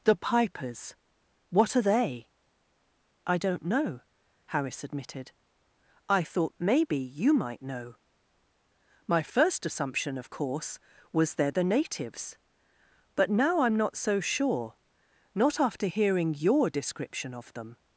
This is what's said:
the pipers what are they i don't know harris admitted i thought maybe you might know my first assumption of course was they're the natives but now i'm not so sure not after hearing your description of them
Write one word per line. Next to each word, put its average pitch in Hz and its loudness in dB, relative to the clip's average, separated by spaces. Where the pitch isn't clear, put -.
the 214 6
pipers - -2
what 196 4
are 254 6
they 196 0
i 180 2
don't 180 -2
know 185 -2
harris 139 -4
admitted 139 -10
i 196 4
thought - -2
maybe 208 2
you 143 0
might 123 -2
know 123 -10
my 170 2
first - 0
assumption 139 -4
of 127 -10
course 143 -6
was 160 2
they're 143 2
the 180 0
natives - -2
but 294 2
now 294 2
i'm 226 4
not 220 0
so 202 0
sure 160 -2
not 262 2
after 233 0
hearing 185 0
your 196 2
description - -6
of 120 -14
them 117 -12